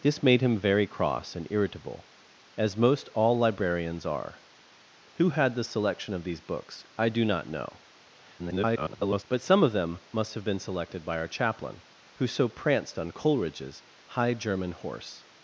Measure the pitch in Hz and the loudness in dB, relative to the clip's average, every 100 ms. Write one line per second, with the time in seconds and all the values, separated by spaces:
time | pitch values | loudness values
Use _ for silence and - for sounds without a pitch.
0 | 143 151 135 123 123 110 98 101 101 - | 2 4 6 6 4 2 4 4 2 0
1 | 80 62 - 87 82 104 98 87 69 58 | 0 0 -6 -10 -2 0 0 -2 -12 -14
2 | - - - - - - 107 98 120 143 | -16 -20 -20 -20 -14 -2 0 4 4 4
3 | - 110 113 120 113 98 92 87 82 85 | -2 2 2 4 2 2 0 0 -2 -4
4 | 85 71 - - - - - - - - | -4 -4 -6 -14 -20 -20 -20 -20 -20 -20
5 | - - 180 147 131 120 113 110 104 90 | -20 0 0 4 2 0 -4 0 0 0
6 | - 92 87 82 - 82 - - - - | -4 -4 -4 -8 -6 -8 -8 -20 -14 -2
7 | 113 113 110 87 53 78 - - - - | 0 2 2 0 -2 -6 -8 -12 -20 -20
8 | - - - - 87 92 113 117 - - | -20 -20 -20 -10 -6 0 0 0 -4 -4
9 | 101 98 - 127 - 196 147 104 85 87 | -2 -2 -2 -4 4 6 6 4 -2 -6
10 | - 110 107 113 101 98 - 90 85 90 | -6 -4 -4 -4 -4 -4 -4 -6 -6 -8
11 | 80 82 82 - 117 - 67 52 - - | -6 -4 -4 -2 -2 -2 -10 -12 -20 -20
12 | - - 123 - 120 - 151 127 - - | -20 -4 -2 2 0 0 2 2 0 -8
13 | 85 - 156 143 82 - 67 - - - | -8 0 2 2 0 -6 -12 -14 -20 -20
14 | - - 120 120 110 95 90 87 82 55 | -8 -2 0 0 -2 -2 -2 -6 -10 -10
15 | - - - - | -12 -18 -20 -20